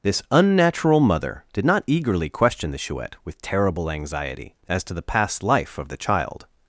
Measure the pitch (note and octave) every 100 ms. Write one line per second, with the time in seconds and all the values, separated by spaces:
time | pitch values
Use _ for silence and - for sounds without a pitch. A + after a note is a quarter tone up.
0 | G2+ G2 - C#3+ G3 F#3+ E3+ - D#3+ D#3
1 | B2 D#2+ C#2 - _ - B2+ G3+ - D#3+
2 | C3+ F2+ D#2 - A#2+ - D#2+ C#2 - C#2
3 | A1+ - - - - G2 G2 F2 D#2+ D2+
4 | D2 D2+ C#2+ C2 - _ - F#2 - E2+
5 | - A2+ G#2 - G2 C3 D2 - C#2 C#2
6 | - F#2+ C#2 - - _